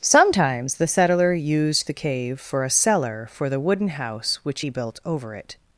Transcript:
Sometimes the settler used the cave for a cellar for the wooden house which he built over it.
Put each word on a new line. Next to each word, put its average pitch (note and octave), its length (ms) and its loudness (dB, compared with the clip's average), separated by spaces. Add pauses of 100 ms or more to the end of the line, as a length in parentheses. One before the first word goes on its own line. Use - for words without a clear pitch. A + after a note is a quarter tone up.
Sometimes D#3+ 720 4
the E3+ 120 0
settler F3+ 440 4
used D3+ 540 0
the D3+ 80 -6
cave C3 460 -4
for C3+ 240 -4
a C3 80 -2
cellar A#2+ 600 0
for C#3 200 -4
the C3+ 80 0
wooden F#3+ 300 0
house A#2+ 520 -6
which C#3+ 200 -6
he D3 120 -4
built A#2+ 340 -8
over B2+ 300 -6
it. - 220 -14 (200)